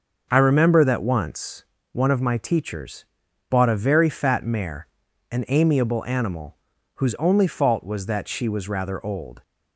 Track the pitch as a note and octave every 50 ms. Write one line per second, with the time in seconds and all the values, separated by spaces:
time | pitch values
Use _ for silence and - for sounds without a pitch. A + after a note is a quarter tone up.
0 | _ _ _ _ _ _ B2+ C3 C3+ C3+ C#3 D3 D#3+ F3 E3 E3 D3 C3 A#2+ -
1 | E2 A#2 B2+ A2+ E2+ D2 - - - - - - _ _ _ _ _ _ _ A2
2 | C3 C3+ C#3 B2 C3 B2 A#2+ A2+ - - E3+ E3 - - - D#2 C2+ - - -
3 | _ _ _ _ _ _ _ _ _ _ C3 B2 B2 A#2 A2+ G2+ G#2 C3 D3 D#3+
4 | E3 D#3 - - - C3+ B2+ - - A#2 A#2 G#2+ F#2+ E2+ D2+ C#2+ - _ _ _
5 | _ _ _ _ _ _ A#2+ B2 A#2 - C3 D3+ E3 E3 D3+ C3+ B2 A2+ A#2+ A2+
6 | - - B2+ B2+ A#2+ G2+ F2 D#2+ D2+ E2 _ _ _ _ _ _ _ _ _ -
7 | C3+ B2+ G#2 - D#3+ F3 G3 G#3 G3+ F3 - - D3 B2+ A#2 - - F#2 G#2+ G2+
8 | F#2 G2+ G#2+ G#2 - - - - B2 A2+ G#2 G#2 F#2 F#2+ G#2 F#2+ F#2+ F#2 F#2+ -
9 | - G#2+ G2+ F2+ D2 B1 A#1+ B1 _ _ _ _ _ _ _